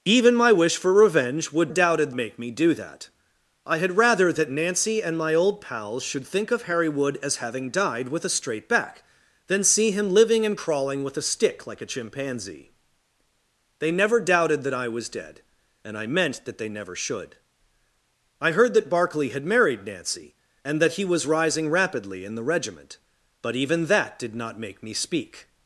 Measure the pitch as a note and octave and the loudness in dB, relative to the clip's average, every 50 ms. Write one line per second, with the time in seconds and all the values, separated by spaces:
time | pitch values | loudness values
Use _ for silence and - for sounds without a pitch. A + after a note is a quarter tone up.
0 | _ F#3 A3 B3+ A3+ A#3+ A#3+ A#3 A#3+ A#3 G#3+ E3+ E3 E3+ - - - F#3 F#3 G3+ | _ 4 4 6 6 6 6 6 6 6 6 6 6 2 2 0 0 4 6 8
1 | A3 G3+ D#3 D3+ B2+ B2 C3+ D#3+ D#3 - C#3+ D#3+ E3+ D3 D#3 F3+ F3+ E3+ E3 D#3 | 6 8 6 2 2 2 -2 -4 -6 -4 0 -2 -2 0 2 2 4 4 4 2
2 | D3+ C#3 A#2+ B2+ A#2+ G#2 - - A#2+ A#2+ A#2 A2+ D#3+ E3+ C#3+ A#2 F#2+ D#2 C#2 - | 0 -2 -2 -6 -6 -6 -6 -10 -10 -10 -2 2 2 2 2 2 -4 -14 -14 -18
3 | - - _ _ _ _ _ _ _ _ _ _ _ - E3 D#3+ F3+ F#3+ F3 G3 | -20 -20 _ _ _ _ _ _ _ _ _ _ _ -4 -2 0 0 0 2 4
4 | A#3 A#3+ A#3 F3+ F#3 F3 C#3+ D#3+ D#3 C3 C3+ D3+ E3 F3 F3+ - - G#3+ A3 A3 | 6 6 6 6 4 4 4 2 -2 -2 -2 -2 -2 -2 -2 -2 -2 0 -2 -2
5 | F#3+ E3+ E3 D#3+ D#3+ D#3 D#3 E3 F3+ G3+ G3 G3+ - - B2+ A2+ G#2+ G#2 A#2 C3 | -2 -2 -4 -2 0 2 2 4 4 2 0 -2 -10 -10 -10 -8 -8 -6 -8 -8
6 | - - - C#3+ B2+ - - G3 A3 - A#3+ A#3 - F3 F3 E3+ E3+ D#3 D3 C#3 | -6 -6 -6 -6 -8 -4 -4 -4 -2 -2 -4 -4 -2 -2 0 0 0 0 0 0
7 | C#3+ C#3+ C#3 - - C#3+ - - B2+ A#2 A2+ C3 C3 B2+ - F#3 G3+ E3 A#2 A#2 | 0 0 -2 -4 -4 -4 -4 -4 -4 -6 -6 -6 -8 -4 -2 0 0 0 -2 -4
8 | C3 B2 D3 E3 - F3+ - - - C3+ A2+ G#2+ - _ A#3 G#3+ A2+ - - - | -4 -4 -4 -4 -4 -2 -4 -4 -4 -4 -6 -6 -2 _ 0 0 0 -2 -12 -20
9 | _ _ _ _ _ _ _ _ _ - F#3 G3+ F#3+ - - G3+ A3 A3+ F#3 G3+ | _ _ _ _ _ _ _ _ _ -2 -2 0 2 2 2 4 2 2 0 0
10 | G#3 G3 F3+ G#3 A3+ G3 A3+ A3+ A3 G#3+ G#3 - - E3 D#3 C#3 C#3 C#3 C#3 C#3 | -2 4 6 6 6 6 4 2 2 0 -2 -4 -2 -2 -2 0 -2 -2 -2 -4
11 | C#3 C3+ - - - - - - A3+ F3+ - - - A#2+ G#2+ - A2+ G2 - C3 | -4 -4 -6 -4 -4 -4 0 0 0 0 0 -4 -14 -16 -14 -14 -12 -10 -8 -10
12 | A#2 G#2+ G2+ C3+ C3+ C#3 B2+ A#2 F#2 F#2+ E2 C#2 C#2 _ _ _ _ _ _ _ | -10 -10 -8 -8 -8 -6 -6 -8 -10 -12 -14 -16 -20 _ _ _ _ _ _ _
13 | _ _ _ _ _ _ _ _ _ _ _ _ _ _ _ _ D#3 D#3+ E3+ F3+ | _ _ _ _ _ _ _ _ _ _ _ _ _ _ _ _ -2 -2 2 2
14 | G3+ G#3+ A#3 A#3 F3 E3+ F3+ F3 E3 D#3 D3+ C#3+ B2+ C#3 C3 B2+ B2 A#2 A2+ A#2+ | 2 2 2 0 4 4 4 4 4 2 0 0 0 -4 -4 -2 -4 -4 -6 -6
15 | A2 - - G#2+ D#2+ D#2 D2+ - _ _ _ _ _ _ _ _ _ G#2+ G#2+ G#2+ | -8 -8 -10 -12 -12 -12 -20 -20 _ _ _ _ _ _ _ _ _ -12 -10 -8
16 | A2 A2+ C#3+ F#3 F3+ D3+ A#2+ - _ B2+ A2 - A2+ G#2+ G#2 G#2+ G2+ F2+ F2 - | -6 -2 0 0 0 0 -4 -8 _ -14 -10 -8 -10 -8 -8 -10 -12 -12 -10 -10
17 | - - C3 G2+ D#2+ D2 - _ _ _ _ _ _ _ _ _ _ _ _ _ | -8 -6 -6 -8 -8 -14 -20 _ _ _ _ _ _ _ _ _ _ _ _ _
18 | _ _ _ _ _ _ _ _ C#3 E3 D#3 F3+ A#3+ B3 G3 A3 - C3 F3 F3 | _ _ _ _ _ _ _ _ -2 0 4 4 4 6 4 2 2 2 0 0
19 | F3+ F3 - D3+ C#3+ A#2+ G#2+ C#3 C#3 E3+ A3 B3 A3+ D#3+ B2 G2 F#2+ G#2+ G2+ F2 | 0 0 0 -4 -4 -2 -4 -6 -4 0 2 2 2 2 0 -4 -8 -14 -14 -10
20 | E2 - - F2 D#2 D2 _ _ _ _ _ _ _ C#3 D3+ D#3 E3 D#3+ D#3+ G3 | -8 -10 -10 -10 -12 -20 _ _ _ _ _ _ _ -4 0 2 2 2 2 -2
21 | G3+ F3+ F3 D#3+ C3 C#3+ D#3 D#3+ E3 D#3+ C#3+ D#3+ D#3+ D3+ D#3 F3+ F#3+ F3+ - B2 | -2 0 0 -2 0 0 0 0 0 0 -2 -2 -2 0 0 0 0 0 -2 -8
22 | G2 G2+ F#2+ F#2 F#2 G2+ A2 A2+ A2+ C3+ E3 F3 - A2 F2+ D2+ C#2 _ - _ | -8 -8 -12 -10 -10 -10 -10 -6 -4 -2 -2 -2 -4 -8 -12 -16 -20 _ -20 _
23 | _ _ _ _ _ _ _ _ - A#2 A#2 B2+ C#3 C3 E3 E3+ E3 D3 G3+ G3+ | _ _ _ _ _ _ _ _ -8 -6 -4 -2 0 0 0 -2 2 2 2 2
24 | - - - - B2+ A2+ G#2 A#2+ A#2 A2+ A2+ G#2 A2 G2+ F#2+ _ - A2 G#2 - | 2 -2 -8 -10 -10 -8 -8 -8 -10 -10 -10 -12 -12 -12 -12 _ -14 -10 -8 -8
25 | - - F3+ D3+ A2 - - - - _ _ _ _ | -6 -4 -4 -4 -4 -6 -16 -20 -20 _ _ _ _